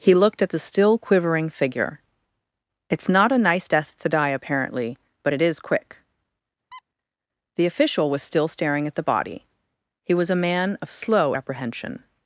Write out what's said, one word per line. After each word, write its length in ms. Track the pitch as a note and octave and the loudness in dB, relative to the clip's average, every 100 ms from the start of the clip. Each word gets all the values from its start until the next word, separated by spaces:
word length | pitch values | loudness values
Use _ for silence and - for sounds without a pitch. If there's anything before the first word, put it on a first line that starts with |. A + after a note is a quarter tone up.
He 120 | - | 6
looked 260 | F3+ G#3 - | 6 4 2
at 80 | F#3+ | -2
the 80 | D#3+ | -2
still 400 | - - G#3 A3+ | -4 2 4 2
quivering 500 | - F#3+ E3+ D#3+ D#3+ | 2 2 4 0 -2
figure. 520 | - C3+ B2 G#2 D3+ _ _ _ _ _ _ _ _ _ | -2 -4 -2 -6 -6 _ _ _ _ _ _ _ _ _
"It's 180 | D#3+ - | -4 2
not 240 | F#3+ A3 | 2 4
a 60 | C4 | 4
nice 320 | G3 F3+ - | 2 0 0
death 300 | D#3 D3 _ | 0 0 _
to 80 | E3 | -2
die, 220 | D#3 C#3+ | 0 0
apparently, 680 | C3+ - C#3 C3 B2+ A#2 C3+ _ _ | -4 -4 -4 -4 -6 -6 -8 _ _
but 100 | C#3+ | -4
it 100 | D3+ | 0
is 160 | E3+ D#3 | 0 -2
quick." 380 | - - _ - _ _ _ _ _ _ _ B5+ _ _ _ _ _ _ _ - | -2 -4 _ -20 _ _ _ _ _ _ _ -20 _ _ _ _ _ _ _ -2
The 100 | F3 | -2
official 460 | - D4+ - D3+ | 2 0 0 -2
was 100 | C#3+ | -2
still 260 | - D#3+ D#3 | -2 -2 -2
staring 380 | - D#3 D3 D3 | -2 -2 -2 -4
at 80 | |
the 160 | - D#3 | -4 -2
body. 380 | A2 - - _ _ _ _ _ _ | -2 -2 -10 _ _ _ _ _ _
He 100 | - | -2
was 160 | F3 E3+ | 0 0
a 140 | F3+ | 0
man 340 | F3 F3+ F#3+ G3+ | 0 0 -2 -6
of 80 | - | -12
slow 420 | - - G#3+ D3 | -12 0 2 2
apprehension. 720 | C3+ - - A#2+ - - - _ _ | -2 -6 -8 -8 -8 -12 -14 _ _